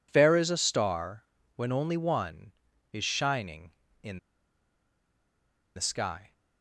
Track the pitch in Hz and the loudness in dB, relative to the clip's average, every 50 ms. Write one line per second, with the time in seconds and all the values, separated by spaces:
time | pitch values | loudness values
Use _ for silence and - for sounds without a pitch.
0 | _ _ - 147 147 156 165 170 170 170 175 165 - - - 127 107 98 87 82 | _ _ 6 8 8 8 8 4 4 2 0 0 0 0 2 2 2 2 0 -2
1 | 85 90 104 113 _ _ _ _ _ _ _ - 120 123 127 135 151 165 170 170 | -4 -8 -10 -14 _ _ _ _ _ _ _ -6 -4 -2 -2 -2 -2 -2 -2 -2
2 | 165 170 156 123 95 85 78 80 98 104 _ _ _ _ _ _ _ _ - 107 | 0 0 0 0 -2 -4 -8 -14 -20 -20 _ _ _ _ _ _ _ _ -8 -6
3 | 101 - - - 147 139 139 127 104 90 78 78 90 90 _ _ _ _ _ _ | -4 -4 -2 -2 0 0 0 -2 -4 -8 -12 -14 -18 -20 _ _ _ _ _ _
4 | - 110 95 90 _ _ _ _ _ _ _ _ _ _ _ _ _ _ _ _ | -12 -12 -12 -12 _ _ _ _ _ _ _ _ _ _ _ _ _ _ _ _
5 | _ _ _ _ _ _ _ _ _ _ _ _ _ _ _ 87 - - - - | _ _ _ _ _ _ _ _ _ _ _ _ _ _ _ -6 -6 -4 -2 -4
6 | 107 92 85 90 101 - _ _ _ _ _ _ | -4 -4 -6 -10 -16 -20 _ _ _ _ _ _